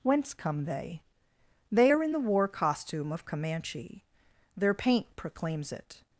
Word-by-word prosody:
Whence 280 +1 +2
come 150 - -4
they? 165 0 -7 0.7
They 245 +6 +8
are 295 +2 +6
in 315 0 0
the 315 - 0
war 200 -5 +3
costume 155 -3 -2
of 165 - -7
Comanche. 165 +6 -6 0.5
Their 200 +1 +3
paint 245 +2 +1
proclaims 160 -3 -6
it. - - -13
195 Hz, 145 wpm, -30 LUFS, 160-250 Hz, 0.7 s, They